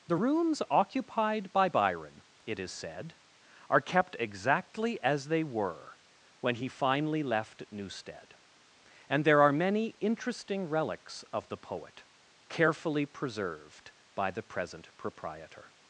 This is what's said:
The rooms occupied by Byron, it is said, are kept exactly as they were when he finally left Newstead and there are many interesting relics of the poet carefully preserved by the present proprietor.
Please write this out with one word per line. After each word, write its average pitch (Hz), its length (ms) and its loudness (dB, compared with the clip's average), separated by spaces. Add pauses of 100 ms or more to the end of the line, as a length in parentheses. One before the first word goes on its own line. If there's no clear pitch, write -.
The 170 80 2
rooms 294 580 2
occupied 214 800 0
by 190 160 4
Byron, 85 560 0 (220)
it 110 140 -4
is 90 120 -6
said, 85 440 -12 (540)
are 143 120 6
kept - 380 0
exactly 135 800 -2
as 139 260 0
they 160 160 0
were 104 560 -4 (400)
when 123 160 0
he 123 140 -6
finally 151 540 0
left 113 480 -2
Newstead - 640 -12 (720)
and 143 160 2
there 151 160 8
are 143 120 10
many 196 380 2 (100)
interesting 202 680 -2
relics 147 680 -4
of 107 160 -4
the 107 100 -6
poet - 480 -12 (440)
carefully 156 560 2
preserved 95 840 -8 (240)
by 95 160 0
the 101 100 -8
present 87 560 -8
proprietor. - 760 -12 (140)